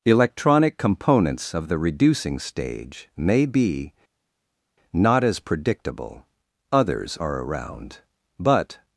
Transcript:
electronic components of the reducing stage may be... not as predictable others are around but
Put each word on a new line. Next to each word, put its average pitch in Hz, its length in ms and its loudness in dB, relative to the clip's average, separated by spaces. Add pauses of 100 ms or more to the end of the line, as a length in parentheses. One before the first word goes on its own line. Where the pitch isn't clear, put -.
electronic 147 720 4
components 101 760 0
of 80 140 -6
the 82 100 -2
reducing 80 640 0
stage 62 760 -10
may 104 300 2
be... 95 480 -2 (960)
not 113 320 4
as 113 160 0
predictable 62 880 -6 (460)
others 85 500 0
are 73 200 -4
around 62 580 -8 (400)
but 101 400 0 (180)